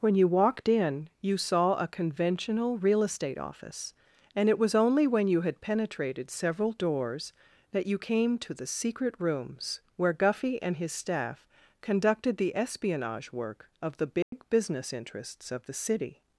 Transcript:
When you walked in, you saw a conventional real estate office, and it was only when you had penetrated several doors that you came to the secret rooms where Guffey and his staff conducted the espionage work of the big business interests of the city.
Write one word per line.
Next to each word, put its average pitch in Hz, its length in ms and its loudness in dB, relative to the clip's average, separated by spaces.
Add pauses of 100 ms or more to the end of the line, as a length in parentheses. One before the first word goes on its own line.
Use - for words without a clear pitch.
When 220 140 4
you 190 120 8
walked 190 400 4
in, 160 420 2 (120)
you 196 160 0
saw 180 380 2
a - 120 -2
conventional 185 920 -2
real 208 240 4
estate 151 340 -4
office, - 560 -10 (420)
and 208 140 4
it 214 80 4
was 220 160 2
only 240 320 6
when 226 220 2
you 175 140 4
had 170 200 -2
penetrated 143 680 -4
several 185 400 -2
doors 147 640 -2 (380)
that 196 140 0
you 202 140 0
came 233 400 0
to - 160 -8
the 127 100 -10
secret 233 540 -4
rooms 139 600 -4 (180)
where 175 160 2
Guffey 208 460 2
and 180 180 -2
his 165 140 -4
staff 139 560 -6 (340)
conducted 214 560 0
the 185 180 -2
espionage 139 760 -4
work 113 380 -8 (100)
of 156 180 -6
the 156 100 -2
big 175 320 -4 (100)
business 190 460 0
interests - 580 -12
of 123 140 -8
the 135 80 -12
city. - 480 -4 (160)